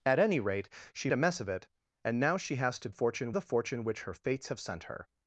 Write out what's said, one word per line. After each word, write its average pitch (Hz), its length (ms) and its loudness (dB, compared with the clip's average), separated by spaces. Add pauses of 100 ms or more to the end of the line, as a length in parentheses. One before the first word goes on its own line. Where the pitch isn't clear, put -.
"At 135 140 6
any 190 220 4
rate 98 280 0 (260)
she - 180 0
a 135 40 6
mess 175 240 2
of 101 80 -4
it. 92 200 -4 (360)
And 117 160 2
now 160 180 2
she 151 180 -4
has 127 240 0
to 117 100 -6
fortune 117 440 -2
the 101 100 -2
fortune 117 440 -2
which 110 180 -2
her 92 120 -8
fates 131 340 -4
have 123 100 -6
sent 87 260 -8
her. - 220 -12 (200)